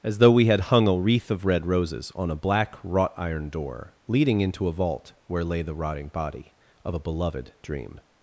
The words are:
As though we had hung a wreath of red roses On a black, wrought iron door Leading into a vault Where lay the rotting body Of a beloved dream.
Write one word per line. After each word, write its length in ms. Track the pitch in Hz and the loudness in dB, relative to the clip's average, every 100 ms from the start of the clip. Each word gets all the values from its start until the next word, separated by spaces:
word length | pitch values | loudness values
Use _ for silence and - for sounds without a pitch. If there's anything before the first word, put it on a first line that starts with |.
As 140 | 110 104 | -4 6
though 140 | 120 | 8
we 140 | 120 | 8
had 160 | 113 101 | 6 4
hung 260 | 92 123 107 | 4 4 4
a 80 | |
wreath 340 | 92 98 117 - | 4 2 0 0
of 160 | 98 | -2
red 220 | 95 87 85 | 2 0 2
roses 440 | 90 85 69 - | 0 0 -6 -10
On 160 | - 87 | -6 -4
a 40 | |
black, 400 | 76 95 101 107 - | -2 0 0 -2 -8
wrought 300 | 92 92 92 - | -4 0 0 -2
iron 320 | 85 80 76 | -6 -6 -6
door 460 | 80 71 60 - _ - | -8 -8 -10 -16 _ -2
Leading 340 | 123 143 107 | 0 2 2
into 260 | 95 - 92 | 0 0 -4
a 40 | |
vault 420 | 82 90 69 - _ - | -2 -4 -4 -10 _ -8
Where 160 | 87 | -4
lay 180 | 85 85 | -2 -4
the 140 | 80 | -4
rotting 320 | 76 78 73 73 | -6 -6 -8 -8
body 460 | 85 76 64 - _ _ _ | -6 -6 -8 -18 _ _ _
Of 120 | - | -8
a 80 | 85 | -6
beloved 520 | 82 80 85 69 60 _ | -6 -4 -4 -6 -14 _
dream. 360 | - 71 50 - _ _ | -10 -10 -10 -18 _ _